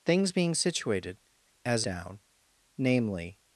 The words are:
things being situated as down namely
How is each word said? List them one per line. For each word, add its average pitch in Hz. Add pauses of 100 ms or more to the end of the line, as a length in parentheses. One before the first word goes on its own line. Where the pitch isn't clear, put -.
things 180
being 170
situated 92 (460)
as 117
down 90 (580)
namely 110 (160)